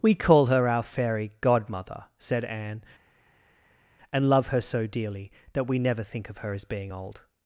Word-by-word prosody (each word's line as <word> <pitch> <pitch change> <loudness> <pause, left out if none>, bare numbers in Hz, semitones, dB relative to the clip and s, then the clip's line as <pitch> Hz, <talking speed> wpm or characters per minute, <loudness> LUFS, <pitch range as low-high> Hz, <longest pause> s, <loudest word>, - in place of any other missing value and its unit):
"We 220 -1 +7
call 155 -5 +7
her 130 -1 +4
our 120 0 +2
fairy 110 -3 -3
godmother," 110 -7 0
said 120 -2 -2
Anne, 110 -2 -8 1.3
"and 135 0 +3
love 135 -1 +4
her 125 - +3
so 110 +1 -2
dearly 100 -3 -7 0.2
that 135 -2 -2
we 130 -1 0
never 125 -2 0
think 110 0 -10
of 105 - -14
her 105 -2 -6
as 100 0 -7
being 100 -2 -8
old." 95 0 -13
115 Hz, 175 wpm, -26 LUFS, 105-125 Hz, 1.3 s, We